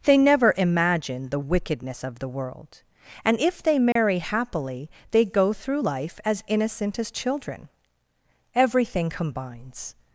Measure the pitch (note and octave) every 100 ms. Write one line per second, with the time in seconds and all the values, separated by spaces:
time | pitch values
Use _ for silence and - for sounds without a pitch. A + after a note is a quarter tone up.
0 | - C#4 C#4 C#4+ A#3+ - F3 E3+ F3 E3+
1 | - B2+ C3 C#3+ C#3 F3+ - C3+ B2+ B2
2 | C3 A#2+ C3+ C3+ B2+ - - - _ _
3 | - - - A3+ E4 - D#4+ D4 A#3+ A#3
4 | A3 F3+ - G#3+ B3 D#3+ C3+ B2+ D3 -
5 | - A3+ G#3+ G3+ F#3+ G#3+ - C#4+ G3+ C3+
6 | D#3 - G#3+ G#3 - G#3+ A3 - G#3 G3+
7 | A3 - B3 C#4 - A#2 C#3+ _ _ _
8 | _ _ _ _ _ B3 B3+ B3+ A#3 F#3
9 | E3 - D#3+ C3 C3 A#2+ C3 - - _
10 | _